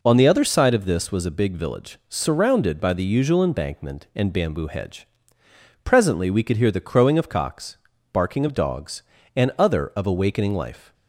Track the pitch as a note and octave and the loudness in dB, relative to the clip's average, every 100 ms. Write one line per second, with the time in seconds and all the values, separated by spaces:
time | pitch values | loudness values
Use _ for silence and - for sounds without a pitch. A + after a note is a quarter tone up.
0 | A#2+ A#2+ C3+ G#3 D4 - C3 A#2 F#2 E2+ | 6 6 6 4 2 2 2 2 0 -2
1 | - F#2+ F2 D#2+ G2+ F2 D#2+ G1+ - - | -2 -4 -4 -2 -4 -2 -6 -8 -14 -20
2 | _ - - D3+ A3 B3+ F#2 D2+ F#2 F2+ | _ -6 -2 0 2 2 0 -2 -2 -2
3 | F#2+ A2+ C3+ F3 F#3 B2+ C#2+ C#2+ D2 C#2 | 0 0 2 2 2 -2 -6 -6 -10 -12
4 | - - G2+ F2+ E2 D#2 D#2 C#2 G1+ - | -12 -4 -2 -2 -4 -4 -8 -8 -12 -16
5 | _ _ _ _ _ _ _ _ - B3+ | _ _ _ _ _ _ _ _ 2 4
6 | G3 F2 F#2 G2+ A2+ A2+ A#2 F#2 - B2+ | 4 0 0 0 0 2 2 0 0 4
7 | B2+ D#3 - F2+ C2+ - - - _ _ | 4 2 -2 -4 -6 -10 -18 -18 _ _
8 | _ F#2+ F2+ C3+ D3+ C#3 C#2+ C2 D2+ - | _ -2 -2 -2 -4 -2 -4 -4 -12 -16
9 | _ _ _ - B2+ - G3 G2+ C#2+ G2+ | _ _ _ -2 -2 2 2 2 -2 -4
10 | G2 F#2 G2 G#2+ G2+ G2 B1 - _ _ | -2 0 -2 -2 -2 -4 -6 -12 _ _